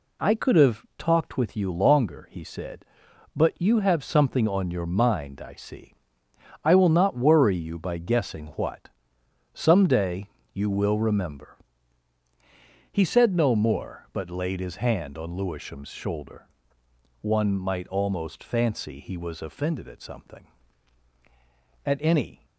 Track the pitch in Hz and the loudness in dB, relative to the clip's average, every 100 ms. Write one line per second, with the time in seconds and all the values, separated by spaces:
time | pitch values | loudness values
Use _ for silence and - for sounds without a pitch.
0 | _ _ 147 220 - 180 139 110 _ - | _ _ -2 0 4 6 6 4 _ -6
1 | - 165 - - 117 107 98 85 120 147 | 0 0 0 -4 -4 -2 -2 2 4 4
2 | 110 67 - 92 80 - 73 - _ _ | 2 -6 -14 -14 -12 -10 -10 -12 _ _
3 | _ _ _ - 160 _ 185 226 196 165 | _ _ _ 0 0 _ 0 2 2 0
4 | - 151 143 131 110 98 90 87 85 92 | 2 2 2 2 0 0 -2 -4 -2 2
5 | 120 90 71 69 - - - - - _ | 2 0 -6 -12 -16 -16 -16 -16 -18 _
6 | _ _ _ _ - - 160 185 180 160 | _ _ _ _ -20 -4 4 6 6 4
7 | 190 123 131 160 120 92 80 82 90 87 | 2 2 4 6 4 2 -4 -6 -6 -6
8 | 87 117 - 80 76 - 85 57 - _ | 0 -2 -2 -12 -10 -6 -6 -6 -20 _
9 | _ _ _ _ _ - - 190 185 120 | _ _ _ _ _ -2 4 6 6 4
10 | 95 90 101 _ _ 98 104 98 101 107 | 2 -4 -8 _ _ -4 -2 2 2 2
11 | 110 104 87 71 - - _ _ _ _ | 2 0 -2 -8 -18 -20 _ _ _ _
12 | _ _ _ _ _ _ _ _ _ - | _ _ _ _ _ _ _ _ _ 0
13 | 190 240 233 175 143 110 113 98 58 - | 2 4 4 4 2 4 2 0 -4 -16
14 | - 104 90 90 92 92 92 - 120 101 | -10 -8 -6 -4 -4 -2 -6 -2 -2 -2
15 | 73 73 82 87 98 76 - 71 71 - | -4 -8 -8 -4 -4 -6 -10 -14 -14 -8
16 | 104 80 69 - _ _ _ _ _ _ | -6 -6 -10 -18 _ _ _ _ _ _
17 | _ _ 107 107 104 98 95 92 90 98 | _ _ -2 0 0 0 -2 -4 -4 -4
18 | 101 92 80 - - 117 117 - - 69 | -2 -4 -6 -12 -4 -2 -2 -4 -10 -12
19 | - 90 85 80 78 - 156 160 62 - | -8 -6 -6 -8 -10 -6 -4 -4 -8 -16
20 | - - - 98 95 _ _ _ _ _ | -14 -16 -16 -20 -20 _ _ _ _ _
21 | _ _ _ _ _ _ _ _ 139 139 | _ _ _ _ _ _ _ _ -4 0
22 | 156 165 80 - _ | 2 2 0 -10 _